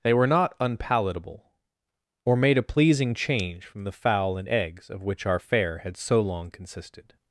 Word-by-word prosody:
They 115 - +4
were 125 +1 +5
not 175 +5 +3
unpalatable, 115 -7 -3 0.7
or 125 0 +4
made 135 +2 +4
a 125 - +3
pleasing 145 -1 +3
change 95 - -3
from 100 - -15
the 100 - -7
fowl 95 0 0
and 95 0 -10
eggs 95 -6 -3
of 95 - -12
which 100 +1 -5
our 90 -2 +1
fare 80 -1 -1
had 90 -1 -11
so 115 -3 +2
long 85 -4 -6
consisted. 90 +1 -17
100 Hz, 180 wpm, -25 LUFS, 95-125 Hz, 0.7 s, were